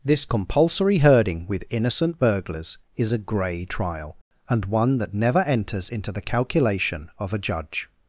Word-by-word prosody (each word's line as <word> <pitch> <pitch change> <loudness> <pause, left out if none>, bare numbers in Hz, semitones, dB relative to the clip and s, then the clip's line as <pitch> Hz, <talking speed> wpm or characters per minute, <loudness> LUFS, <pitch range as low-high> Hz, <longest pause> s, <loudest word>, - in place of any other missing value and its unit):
This 145 0 +6
compulsory 165 - +3
herding 115 - +4
with 95 -2 -6
innocent 125 +9 +3
burglars 90 - -2 0.2
is 115 -2 +3
a 120 - -1
grey 95 -4 -5
trial, 80 -4 -7 0.3
and 115 -5 -1
one 110 +6 0
that 105 -5 -6
never 120 - +1
enters 110 - +1
into 110 -5 -5
the 105 - -9
calculation 110 - -2
of 105 0 -6
a - - -2
judge. 80 -5 -5
110 Hz, 155 wpm, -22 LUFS, 95-125 Hz, 0.3 s, This